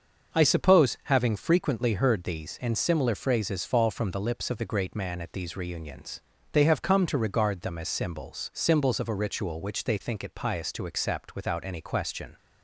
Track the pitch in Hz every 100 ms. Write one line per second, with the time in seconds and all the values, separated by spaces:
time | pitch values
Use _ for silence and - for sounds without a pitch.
0 | _ _ _ 165 156 151 - 190 160 -
1 | - 135 117 104 - 175 - 117 123 95
2 | 131 107 90 80 76 - 123 113 - 165
3 | 127 104 135 120 104 98 - 123 113 -
4 | 104 98 107 120 - 110 113 104 95 110
5 | 95 87 85 95 87 - 87 85 80 90
6 | - - _ _ _ 147 147 156 - 196
7 | 180 139 110 117 107 95 101 85 82 -
8 | 98 80 - - - - - 156 135 113
9 | 120 101 104 - 95 80 95 - - 107
10 | - 110 98 - 120 92 80 - 90 -
11 | - 82 - - 95 85 95 87 - 104
12 | 82 - 65 - _ _